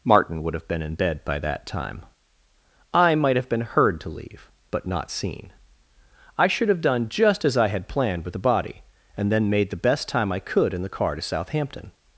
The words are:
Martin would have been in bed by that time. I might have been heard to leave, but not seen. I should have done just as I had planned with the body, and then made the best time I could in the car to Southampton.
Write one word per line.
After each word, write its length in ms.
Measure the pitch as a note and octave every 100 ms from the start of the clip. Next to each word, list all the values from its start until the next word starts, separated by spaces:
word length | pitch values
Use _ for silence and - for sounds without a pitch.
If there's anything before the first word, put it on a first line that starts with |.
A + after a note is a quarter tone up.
Martin 380 | - G#2+ - E2
would 120 | D#2+
have 140 | D#2+ -
been 140 | E2
in 140 | D#2+
bed 280 | D#2+ F2+ D2+
by 160 | - D2
that 260 | D2+ C#2
time. 400 | - D#2+ G1+ - - _ _ _ _ _ _ _ _
I 220 | E3+ F3
might 200 | D#3 C#3
have 140 | C3 B2+
been 120 | A#2
heard 400 | A#2 - A#2+ E2
to 80 | -
leave, 420 | D#2+ - - - _ _
but 160 | -
not 260 | F2+ F2 -
seen. 420 | - F#2+ - - - _ _ _ _ _ _ - -
I 100 | F#3
should 220 | - G#3+
have 120 | F3+
done 280 | D#3 B2 A2+
just 360 | - G#3+ F#3+
as 100 | D3
I 120 | B2 G#2+
had 200 | G2 F#2+
planned 380 | C#3 A#2+ F2
with 100 | F2
the 60 | G2
body, 440 | B2 G#2+ E2 - - _ _ -
and 140 | G2+
then 180 | A2 G#2
made 220 | G#2 G2
the 60 | F2
best 300 | A#2+ C#3 -
time 240 | B2+ G#2
I 80 | F#2
could 340 | - G3+ A#2+
in 100 | F2+
the 60 | F#2+
car 260 | - F2+
to 60 | D2+
Southampton. 680 | - D#2+ E2+ D3+ C#3+ - - _ _